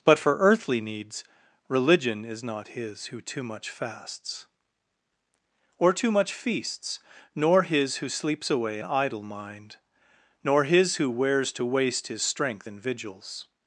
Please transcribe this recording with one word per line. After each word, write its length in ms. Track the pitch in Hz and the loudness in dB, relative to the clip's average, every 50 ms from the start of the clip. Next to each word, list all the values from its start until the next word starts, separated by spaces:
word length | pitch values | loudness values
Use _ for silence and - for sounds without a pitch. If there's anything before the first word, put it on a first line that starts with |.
| _ | _
But 160 | 156 156 151 | 8 6 8
for 180 | - 147 143 | 6 0 2
earthly 440 | - 196 196 226 226 - - 127 113 | 6 6 6 6 4 2 -2 -2 -2
needs 420 | 107 110 107 107 107 104 - - - _ _ _ _ _ _ _ _ | -2 -6 -8 -8 -10 -12 -14 -16 -16 _ _ _ _ _ _ _ _
Religion 580 | _ 131 131 127 143 175 170 131 123 107 104 110 | _ -2 2 6 6 4 4 4 -4 -4 -4 -8
is 180 | 117 110 110 123 | -10 -10 -10 -8
not 260 | 120 110 104 101 - | -8 -8 -8 -10 -12
his 380 | - 120 117 107 101 - - | -10 -10 -10 -10 -10 -12 -14
who 140 | - 123 113 | -12 -12 -12
too 220 | - - - 147 127 | -12 -10 -8 -8 -8
much 260 | 117 110 104 - - | -8 -10 -10 -12 -14
fasts 760 | - - 135 117 104 104 - - - - _ - - - - _ _ _ _ _ _ _ _ _ _ _ _ _ _ _ _ _ _ _ _ _ _ _ _ _ _ | -10 -8 -8 -8 -8 -12 -14 -14 -14 -12 _ -12 -12 -12 -16 _ _ _ _ _ _ _ _ _ _ _ _ _ _ _ _ _ _ _ _ _ _ _ _ _ _
Or 160 | _ 175 175 185 | _ 4 4 4
too 180 | - - 233 | 4 0 2
much 220 | 214 202 190 - - | 4 2 2 2 -4
feasts, 680 | - - 247 214 131 - - - - - - - - _ _ - - - _ _ | -6 -4 -4 -4 -2 -4 -8 -12 -10 -10 -10 -10 -10 _ _ -20 -20 -20 _ _
nor 280 | 147 147 160 180 190 180 | 0 2 4 4 4 4
his 340 | - 160 147 139 131 - | 4 0 0 0 0 -2
who 120 | - 147 131 | -6 -6 -6
sleeps 400 | - - - 151 151 147 - - | -6 -4 -4 -4 -4 -4 -2 -2
away 300 | 156 123 113 110 107 104 | 0 0 0 -4 -6 -8
Idle 400 | - - 139 135 139 139 117 107 | -6 -2 0 0 0 -2 -4 -8
mind; 540 | 104 104 104 101 104 104 104 104 107 107 - _ _ _ _ _ _ _ _ _ _ _ _ _ | -10 -10 -12 -12 -12 -14 -14 -16 -18 -20 -20 _ _ _ _ _ _ _ _ _ _ _ _ _
nor 220 | _ 139 139 147 143 | _ 4 4 4 6
his 320 | 135 170 180 190 175 - | 6 6 6 6 4 2
who 120 | - 151 127 | 0 0 0
wears 420 | 117 120 135 135 139 139 131 - | 2 0 2 2 2 2 0 -2
to 120 | - - 123 | -2 -4 -2
waste 420 | 120 127 135 135 127 120 - - - | 0 2 2 2 2 0 -4 -8 -8
His 140 | 117 104 | -6 -4
strength 460 | - - - - 147 135 110 95 - | -4 -4 -2 -2 -2 -4 -4 -8 -12
in 140 | 113 101 101 | -14 -14 -6
vigils. 680 | 98 131 123 113 - 104 95 98 - - - - - _ _ _ _ | -6 -6 -6 -4 -8 -12 -12 -12 -16 -16 -16 -16 -16 _ _ _ _